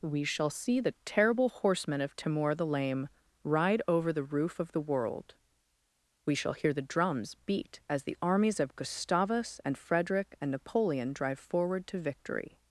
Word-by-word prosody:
We 150 -3 -1
shall 150 +1 +1
see 245 - +1
the - - 0
terrible 235 +4 +5
horsemen 180 -10 +1
of 140 +1 -3
Timur 150 -1 0
the 170 - -1
Lame 135 -2 -1 0.4
ride 175 +10 +3
over 165 -1 +3
the 150 -3 -2
roof 150 +6 -2
of 175 -1 -3
the 160 - -1
world; 145 -3 -3 0.9
we 150 - +3
shall 135 - 0
hear 155 - +1
the 145 - -2
drums 135 - 0
beat 200 -1 -4
as 145 -1 -1
the - - -6
armies 195 +3 +3
of 140 -3 0
Gustavus 200 +6 0
and 140 -2 -2
Frederick 175 +6 0
and 145 - -2
Napoleon 135 - 0
drive 135 -1 -2
forward 175 +4 -1
to 190 - -6
victory. 145 -5 -6
155 Hz, 170 wpm, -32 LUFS, 145-190 Hz, 0.9 s, terrible